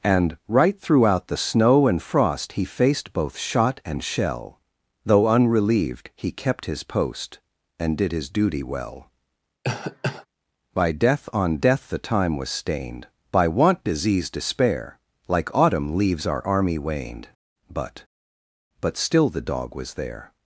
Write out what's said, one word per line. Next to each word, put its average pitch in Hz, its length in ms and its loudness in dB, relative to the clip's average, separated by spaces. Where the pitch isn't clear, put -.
And 90 340 2
right 151 320 2
throughout 110 480 4
the - 100 -4
snow 127 500 4
and 87 140 2
frost 95 520 -2
He 98 120 -2
faced - 480 -2
both 78 240 -4
shot 123 480 -2
and 71 180 -6
shell; 60 560 -6
Though 107 220 6
unrelieved, 110 880 2
he - 160 -6
kept - 360 -4
his 76 160 -6
post, - 560 -4
And 80 180 0
did 92 140 0
his 73 180 -4
duty 92 340 0
well. 64 480 -10
By 85 200 0
death 117 400 0
on 90 240 0
death 127 320 2
the 82 80 -4
time 90 400 0
was 67 120 -6
stained, 64 580 -8
By 87 180 4
want, 151 340 2
disease, 90 460 0
despair; 78 680 -4
Like 87 260 -2
autumn 82 440 0
leaves 90 280 0
our 73 200 -4
army 95 320 0
waned, 65 500 -6
But - 360 -8
But 82 160 -4
still 160 320 2
the 76 140 -4
dog 64 340 -6
was - 200 -10
there. 58 360 -10